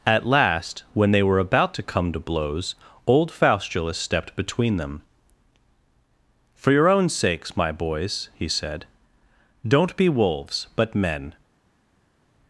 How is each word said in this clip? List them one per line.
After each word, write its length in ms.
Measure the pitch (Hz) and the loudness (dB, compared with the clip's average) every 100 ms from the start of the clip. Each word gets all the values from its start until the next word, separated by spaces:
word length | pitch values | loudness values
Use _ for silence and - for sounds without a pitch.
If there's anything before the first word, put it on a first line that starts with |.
At 200 | - 110 | 2 0
last, 580 | 110 139 110 82 - - - | 2 2 2 0 -6 -16 -6
when 160 | 104 104 | 0 4
they 100 | 101 | 4
were 180 | 98 95 | 4 2
about 340 | 92 127 180 | 2 0 0
to 80 | - | -4
come 280 | - 98 90 | -4 -2 -2
to 60 | 80 | -4
blows, 540 | 78 80 73 78 - - - - | -4 -4 -4 -6 -8 -12 -20 -6
old 260 | - 135 165 | 2 4 2
Faustulus 680 | - 147 104 - 92 82 82 | 2 2 2 -2 -4 -4 -6
stepped 360 | - 85 - | -2 -4 -4
between 420 | - - - 120 95 | -8 -6 -2 0 -2
them." 260 | 71 73 _ _ _ _ _ _ _ _ _ _ _ _ _ _ _ | -4 -10 _ _ _ _ _ _ _ _ _ _ _ _ _ _ _
For 160 | _ - | _ 2
your 180 | 143 170 | 4 4
own 180 | 196 180 | 4 0
sakes, 480 | - 98 82 - | 0 0 0 -4
my 160 | - 82 | -2 -2
boys," 580 | 78 82 78 95 - - | -2 -4 -4 -4 -6 -10
he 140 | _ 82 | _ -6
said," 400 | - 76 76 - _ _ _ _ _ _ _ 113 | -4 -6 -10 -14 _ _ _ _ _ _ _ 0
don't 280 | 139 180 | 2 2
be 140 | - 185 | 0 0
wolves, 560 | 131 98 73 71 - - | 2 0 0 -6 -10 -6
but 200 | - 113 | -4 -2
men. 400 | 104 92 76 71 - _ _ _ _ _ _ _ _ _ _ | 0 -2 -4 -10 -16 _ _ _ _ _ _ _ _ _ _